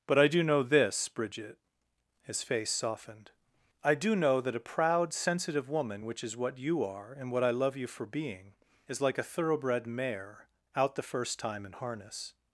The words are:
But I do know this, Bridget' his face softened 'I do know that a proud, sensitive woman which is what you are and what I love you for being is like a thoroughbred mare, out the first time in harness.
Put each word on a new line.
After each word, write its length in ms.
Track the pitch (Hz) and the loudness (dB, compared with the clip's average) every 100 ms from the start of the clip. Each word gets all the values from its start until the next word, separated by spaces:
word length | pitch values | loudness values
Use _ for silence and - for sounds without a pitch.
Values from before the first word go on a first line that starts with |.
| - | 4
But 100 | 139 | 6
I 100 | 147 | 6
do 160 | 175 | 6
know 200 | 160 147 | 4 2
this, 440 | 123 147 107 - - | 6 6 6 2 -6
Bridget' 480 | - 107 - 107 - _ _ _ _ _ _ | -4 -6 -6 -14 -16 _ _ _ _ _ _
his 200 | - 110 | -8 -8
face 280 | - 120 107 | -2 -2 0
softened 600 | - 117 107 - 107 104 _ _ _ _ _ | -2 -2 -4 -10 -18 -20 _ _ _ _ _
'I 120 | 147 | 2
do 200 | 147 214 | 4 4
know 260 | 208 151 131 | 4 4 4
that 140 | 127 | 2
a 40 | 117 | -4
proud, 540 | - - 160 170 170 | -4 2 4 4 2
sensitive 560 | - - 175 - 147 127 | 0 0 0 0 -2 0
woman 360 | 156 123 101 | -2 -2 -6
which 180 | 110 113 | -8 -8
is 140 | 120 117 | -8 -4
what 220 | 123 131 | -4 -4
you 260 | 139 165 | -2 0
are 280 | 98 98 104 | 0 -4 -14
and 200 | 139 127 | -10 -2
what 120 | 123 | 2
I 60 | 123 | 2
love 260 | 120 135 135 | 2 0 -2
you 120 | 123 | -8
for 180 | - 107 | -8 -8
being 480 | 143 151 92 98 _ _ _ - | -6 -6 -8 -14 _ _ _ -10
is 120 | 127 | 0
like 180 | 139 131 | 0 0
a 60 | |
thoroughbred 600 | 117 - 160 151 131 120 117 | -4 -2 0 0 2 -2 -2
mare, 640 | 120 131 101 98 107 - _ _ - | -4 -4 -6 -10 -18 -20 _ _ 0
out 200 | 139 - | 0 0
the 60 | |
first 380 | - 131 117 - | -6 -6 -4 -6
time 240 | 113 104 | -6 -6
in 80 | 98 | -10
harness. 640 | - 123 113 101 - - _ _ | -10 -8 -8 -12 -14 -14 _ _